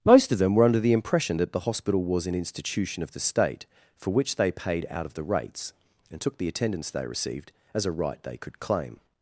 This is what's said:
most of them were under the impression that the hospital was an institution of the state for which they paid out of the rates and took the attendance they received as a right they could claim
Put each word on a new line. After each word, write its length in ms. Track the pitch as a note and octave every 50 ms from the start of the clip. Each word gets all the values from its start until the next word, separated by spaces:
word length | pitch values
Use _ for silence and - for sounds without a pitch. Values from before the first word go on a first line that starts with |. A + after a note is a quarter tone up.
| _
most 280 | G#3+ A#3+ C4+ - -
of 80 | C3 F#2+
them 160 | F#2 F#2+ G2+
were 80 | A2 A#2
under 160 | A#2+ A#2 A2+
the 140 | G#2+ A#2+ A2+
impression 440 | A2+ - - - E3 - - E2+
that 140 | E2 F2 -
the 100 | - F2+
hospital 440 | - A#2 A2+ - _ G2+ G2 F#2+ F2+
was 220 | F2 F2+ F2 E2+
an 100 | F2+ F2
institution 680 | F2+ F2 - - - - - - - F#2+ - - - D#2+
of 80 | -
the 80 | - C#2
state 460 | - - - A#2 G2+ C#2+ A#1+ - - _ _ _ _ _ _
for 140 | _ - G2
which 260 | F#2+ B2+ C#3 - -
they 140 | - G#2 F#2
paid 360 | - - - F#2 E2+ E2+ - -
out 160 | C#2+ E2+ D#2+
of 100 | D2 -
the 80 | D#2+ D#2
rates 500 | D#2+ G#2 E2 A1+ - _ - - - _ _ _ _ _ _ _ _
and 120 | - D#2+
took 160 | - C#3 -
the 100 | - F2+
attendance 420 | E2 - - A#2 A2 G2 E2 D2+ -
they 160 | - C2+ C2
received 460 | A#1 A#1+ - - B1+ B1 C#2+ - - _ _ _ _ -
as 120 | A2 G2
a 60 | F#2+
right 300 | E2 D#2+ E2 D2 A#1 -
they 160 | - C2 A#1+
could 220 | - - - - _
claim 400 | - - G#2 F2 C#2+ A#1+ A1 - _ _ _ _